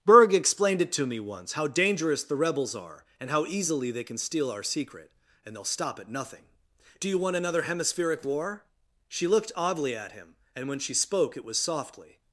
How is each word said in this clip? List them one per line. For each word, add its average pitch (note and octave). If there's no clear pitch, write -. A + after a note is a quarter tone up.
Berg G#3+
explained F#3+
it F3
to C#3+
me A#2+
once G2+
how D3+
dangerous D#3+
the D3
rebels C#3
are, F2
and C3
how D3+
easily D#3+
they A#2
can A2+
steal C#3+
our G#2
secret. F2+
And G#2+
they'll G2+
stop -
at G2+
nothing. C3+
Do G3
you F#3+
want F3+
another F3
Hemispheric E3
War?" D#3+
She -
looked G#3
oddly E3
at G#2
him, E2+
and C3
when C#3
she C#3
spoke D#3+
it A2+
was A2+
softly. B2